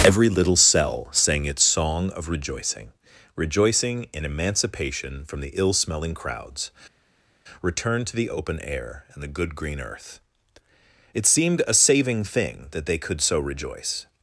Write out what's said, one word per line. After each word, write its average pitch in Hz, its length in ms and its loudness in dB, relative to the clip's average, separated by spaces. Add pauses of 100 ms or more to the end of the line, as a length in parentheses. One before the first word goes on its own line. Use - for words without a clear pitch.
Every 101 260 6
little 92 260 4
cell 60 560 4
sang 73 340 2
its 71 160 -2
song 82 500 2
of 78 160 -10
rejoicing 65 640 -6 (440)
rejoicing 110 800 0
in 78 100 -6
emancipation 73 1000 -4
from 71 160 -10
the 69 120 -10
ill 95 200 2
smelling 80 420 -2
crowds, - 560 -10 (920)
return 117 440 0
to - 100 -6
the 117 120 0
open - 300 -4
air 62 460 -8 (100)
and 71 80 -12
the 73 60 -8
good 78 260 -4
green 73 240 -6
earth. - 400 -12 (960)
It 110 120 -2
seemed 170 360 4
a 113 100 2
saving 127 520 4
thing - 460 -2
that 78 160 -6
they 82 120 0
could 80 220 -4
so 82 180 2
rejoice. 69 680 -6 (140)